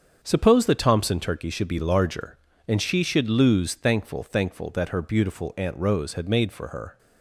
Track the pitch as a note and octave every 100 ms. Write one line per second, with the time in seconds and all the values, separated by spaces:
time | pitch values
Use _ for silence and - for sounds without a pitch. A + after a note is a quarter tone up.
0 | _ _ - D#3 A3 B3 A3+ D3 C3 A2
1 | - F2 - E2+ E2+ - F2+ E2+ D#2+ F#2
2 | F2+ - - - _ _ - G#2+ - F3+
3 | E3+ D#3+ A2+ A#2 C3 G2+ E2+ - A#2+ A2+
4 | - C#2 - G#2+ F#2+ - E2 - F2 F#2+
5 | E2 G#2+ F#2+ - E2+ - F#2 C#2+ F#2+ G2
6 | C#2+ - E2+ A#2 A2 - - A#1+ A1 _
7 | _ _